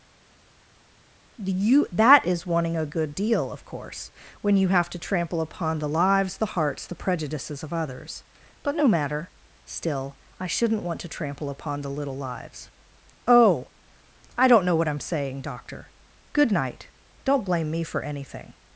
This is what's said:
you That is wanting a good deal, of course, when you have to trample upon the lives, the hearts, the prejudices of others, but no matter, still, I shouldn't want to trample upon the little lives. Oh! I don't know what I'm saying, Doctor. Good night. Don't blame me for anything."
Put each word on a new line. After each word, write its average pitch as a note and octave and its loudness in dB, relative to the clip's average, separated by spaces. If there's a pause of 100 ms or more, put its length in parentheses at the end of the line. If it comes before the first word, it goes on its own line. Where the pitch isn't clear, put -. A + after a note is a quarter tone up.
(1400)
you G3+ 2
That A#3 6
is F3 0
wanting E3+ 0
a D#3 0
good D3 -4
deal, F#3 0
of - -12
course, - -12 (300)
when G3+ 2
you F#3+ 4
have F3+ 2
to E3+ -8
trample E3+ -2
upon D#3+ -4
the D3+ -2
lives, F#3+ 2
the - 0
hearts, - -2
the - -8
prejudices D#3 -4
of D3 -8
others, D3 -8 (380)
but C#4+ -2
no E4 2
matter, D#3 0 (340)
still, C#3 -6 (220)
I F#3 -6
shouldn't G#3+ 0
want E3 -6
to E3+ -10
trample C#3 -6
upon C#3+ -6
the C#3 -6
little C#3 -6
lives. C3 -10 (580)
Oh! A3 6 (680)
I C4 4
don't A3 8
know F3+ 2
what D#3+ 2
I'm D3 -2
saying, C#3 -4
Doctor. - -12 (440)
Good C#4+ 4
night. C#3+ -2 (360)
Don't C4 2
blame E3+ 0
me E3 -2
for D#3 -4
anything." C#3+ -10 (220)